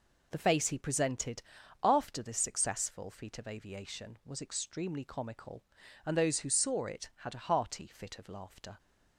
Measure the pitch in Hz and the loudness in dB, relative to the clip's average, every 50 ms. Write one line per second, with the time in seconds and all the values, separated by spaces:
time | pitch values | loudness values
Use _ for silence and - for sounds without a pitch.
0 | _ _ _ _ _ _ - 156 - 185 165 151 - - 143 127 - 151 135 - | _ _ _ _ _ _ -10 2 4 4 4 6 4 0 0 -2 -2 -2 2 2
1 | 143 131 127 - - 127 117 - - - - - - - - _ - 202 262 294 | 2 2 2 -2 -4 -6 -6 -8 -12 -16 -20 -20 -20 -20 -6 _ 6 6 6 6
2 | - - - - 117 - - - - - - - - 117 101 - - - - - | 4 0 -8 -8 -6 -4 -2 -2 -2 -2 0 0 2 2 2 0 -2 -4 -4 -8
3 | 101 95 - - 110 107 - - 110 110 110 107 - 101 98 98 98 - - - | -10 -10 -10 -10 -10 -10 -10 -8 -8 -8 -8 -8 -8 -8 -8 -8 -8 -8 -10 -10
4 | 107 107 113 - _ 147 139 - 139 - - - - - - 156 175 185 156 143 | -10 -12 -14 -16 _ -10 -8 -8 -8 -6 -4 -6 -6 -4 -4 -4 -2 -2 -2 -4
5 | 127 - - - 120 113 113 - - - - - _ _ _ - - - - - | -6 -4 -6 -6 -6 -6 -8 -10 -12 -12 -12 -12 _ _ _ -20 -20 -20 -20 -8
6 | _ 156 160 165 165 160 147 - - 139 - - - 269 262 196 120 104 - - | _ 2 4 6 6 6 4 2 0 2 4 4 4 4 2 0 0 -2 -4 -8
7 | - - _ - - 120 - 123 - - 175 147 113 - - - 80 - - - | -10 -14 _ -8 -8 -8 -8 -6 2 4 4 4 4 2 -6 -10 -10 -14 -12 -12
8 | 104 95 - - 95 - 95 101 95 92 - - - 90 101 - _ _ _ _ | -12 -12 -10 -12 -12 -12 -10 -10 -10 -12 -14 -14 -14 -14 -14 -14 _ _ _ _
9 | _ _ _ | _ _ _